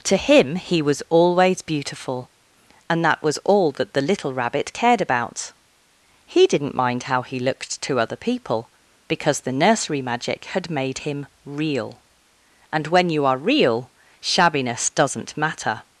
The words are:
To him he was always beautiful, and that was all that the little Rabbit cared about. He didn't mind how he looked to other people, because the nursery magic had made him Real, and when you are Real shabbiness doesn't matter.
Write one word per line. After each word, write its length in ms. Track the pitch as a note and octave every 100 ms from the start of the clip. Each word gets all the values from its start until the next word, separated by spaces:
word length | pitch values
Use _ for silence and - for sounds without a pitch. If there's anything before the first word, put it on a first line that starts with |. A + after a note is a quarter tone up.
To 140 | - F#3+
him 380 | - C#4+ C3
he 260 | F3+ - E3+
was 220 | C#3+ C#3+ -
always 520 | E3 F3 F3 F#3 F#3
beautiful, 680 | - D3+ C#3 C#3+ - B2+ B2 _ _ _ _ _ _
and 140 | E3
that 160 | E3 -
was 160 | D3+ -
all 320 | - G3+ E3
that 200 | C3+ -
the 80 | C#3+
little 320 | C#3+ F3 D3
Rabbit 400 | B2+ A#2+ - -
cared 280 | - A#3+ A#3
about. 520 | F3 B2 A#2 - - _ _ _ _ _ _ _
He 220 | _ F4 F#4
didn't 280 | D#3+ C#3+
mind 280 | B2 B2 B2
how 180 | - B2+
he 180 | B2 B2+
looked 420 | B2+ - - -
to 160 | - C3
other 160 | A2+
people, 540 | A#2 - B3 - A2+ A#2 _ _ _ _
because 340 | D#3+ D#3 C#3
the 100 | -
nursery 500 | C3 F#3 A3+ - D3
magic 440 | B2+ A#2+ - -
had 240 | - F#3+ F3+
made 300 | D3 C3 C3
him 280 | D3+ C#3+ C#3 _
Real, 560 | C#3+ C#3+ D#3 C3+ A2 A#2 _ _ _ _ _ _ _
and 160 | D#3 D3+
when 220 | F3+ F3+
you 160 | D3+
are 120 | C#3 C3
Real 540 | E3+ D4 D#3+ A#2 B2+ _ _ _
shabbiness 720 | - - F3 D3+ B2 A#2+ -
doesn't 420 | - C#3+ A2+ A2
matter. 480 | - D#3 - B2 A2 - _